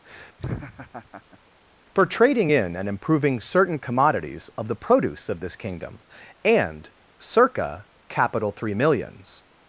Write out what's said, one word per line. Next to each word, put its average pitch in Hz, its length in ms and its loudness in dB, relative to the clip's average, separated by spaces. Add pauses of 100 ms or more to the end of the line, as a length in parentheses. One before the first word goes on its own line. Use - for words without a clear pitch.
(1900)
For 190 100 6
trading 226 460 4
in 101 260 2
and 95 140 -4
improving 135 500 0
certain 180 400 2
commodities 101 800 0
of 110 100 -6
the 113 80 -4
produce 143 540 0
of 90 100 -4
this 87 160 -8
kingdom, 92 480 -10 (400)
and 98 480 0 (260)
circa. 101 680 0 (240)
Capital 113 420 -2
three 107 240 -6
millions. 107 680 -2 (240)